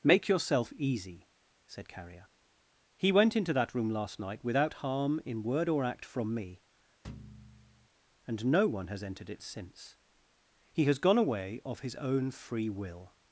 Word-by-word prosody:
"Make 175 +7 +7
yourself 160 - +2
easy," 110 - -4 0.4
said - - -14
carrier. 90 -1 -16 0.7
"He 190 +1 +3
went 215 +3 +7
into 190 -7 +2
that 125 -4 +1
room 115 -3 0
last 105 -3 -4
night 100 +3 -8
without 140 +6 +1
harm 140 +3 -1
in 115 -3 -5
word 145 +10 0
or 150 -5 +2
act 125 0 -4
from 115 -3 -4
me, 90 -5 -8 1.6
and 115 -1 -4
no 175 +11 +6
one 95 - -4
has 105 0 -8
entered 95 -1 -10
it - - -11
since. - - -13 0.8
He 155 - +2
has 145 -1 +4
gone 190 - +6
away 115 - 0
of 125 -3 -8
his 130 -4 -7
own 135 -1 -1
free 115 -3 -5
will." 90 -3 -9
125 Hz, 160 wpm, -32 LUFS, 105-145 Hz, 1.6 s, Make